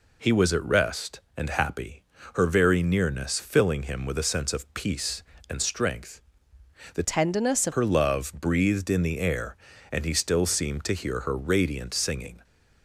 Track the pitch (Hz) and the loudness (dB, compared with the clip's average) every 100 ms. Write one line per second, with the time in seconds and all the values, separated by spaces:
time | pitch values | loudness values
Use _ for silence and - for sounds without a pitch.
0 | _ _ 117 110 90 82 - 73 57 - | _ _ 2 6 6 2 2 2 2 -4
1 | - - _ - 76 - 73 67 62 - | -12 -16 _ -6 -4 0 -2 -4 -10 -14
2 | _ - - - 87 95 90 90 85 95 | _ -20 -8 0 4 6 6 4 2 2
3 | 85 65 67 - - 147 98 73 69 65 | 0 -2 -6 -6 2 4 4 0 -4 -6
4 | 65 69 78 85 71 71 - - 104 78 | -4 -2 -2 -2 -4 -6 -8 -6 -4 -4
5 | - - - - - - - - 113 58 | -4 -8 -12 -20 -12 -4 -4 0 -2 -2
6 | - - _ _ _ - - _ - - | -14 -20 _ _ _ -20 -20 _ -10 -4
7 | - 160 165 196 240 262 - 131 117 82 | -2 0 0 2 0 0 0 0 2 4
8 | 71 69 67 76 85 85 95 101 95 92 | 2 0 -4 -4 0 2 4 2 0 0
9 | 85 76 87 64 57 - - - - 78 | 0 0 -2 -2 -6 -12 -20 -20 -8 -4
10 | 80 78 - 85 87 - 76 71 - 98 | -2 -2 2 2 2 0 -2 -4 -4 -4
11 | 69 64 67 65 69 95 85 67 62 - | -4 -4 -4 -4 0 2 2 -2 -6 -4
12 | - 69 57 60 _ _ _ _ | -4 -4 -10 -18 _ _ _ _